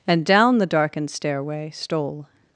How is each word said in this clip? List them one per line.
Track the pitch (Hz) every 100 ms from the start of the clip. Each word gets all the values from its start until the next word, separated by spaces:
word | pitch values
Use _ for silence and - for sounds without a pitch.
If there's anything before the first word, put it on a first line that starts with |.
| -
And | 170
down | 156 196 240 240
the |
darkened | 180 160 151 156 147
stairway | - 151 139 143 151 156
stole. | - - 160 143 147 147 _ _